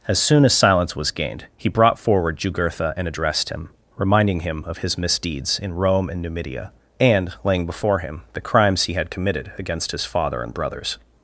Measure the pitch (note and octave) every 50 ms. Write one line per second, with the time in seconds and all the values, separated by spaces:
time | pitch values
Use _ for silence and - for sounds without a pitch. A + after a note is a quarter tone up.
0 | _ - G2 - - - D3+ D3 C#3+ B2 - - - G2+ F#2+ F2 F2+ E2 - C#2
1 | D2+ - - - D#2 B1+ A1 E2 - - _ _ - G2 - A2+ A2+ A2+ - -
2 | - A#2 G#2 F#2+ E2 E2 D#2+ - - G2 E2+ - F2 E2 - - E2 D#2+ - F2+
3 | F2+ E2+ D#2 D#2+ D#2+ D#2 D2+ - - - - D#2 E2 - - _ _ _ _ -
4 | G2 G2 G2+ G#2+ G#2+ G2+ F#2 E2 E2 F2 D#2+ D#2 D2 E2 E2+ - - - - -
5 | F2 E2+ - - - E2+ D2+ C#2 B1+ - - - G2+ G2 E2+ F2 F#2+ F#2+ F#2+ F#2+
6 | F#2+ - F2+ F2 E2+ E2 E2 E2+ D#2 D2 B1+ A#1 G#1+ - - _ _ _ _ _
7 | B2 B2+ G#2+ G2 F#2 F2 - - - G2+ F#2+ F2+ F2 E2 - - - G#2+ G2 F2+
8 | E2 C#2 D#2 F2+ - _ - - - - - A#2 G#2 G2+ F#2+ F2+ - - E2+ F2
9 | D#2 - - G2 F2+ G2 E2+ D2 B1+ - - - F#2 - E2 E2 - - - D2+
10 | - - - F2+ D#2 D2 C2 B1 A#1+ A#1 - - D#2 C2 - - - - - -
11 | _ _ _ _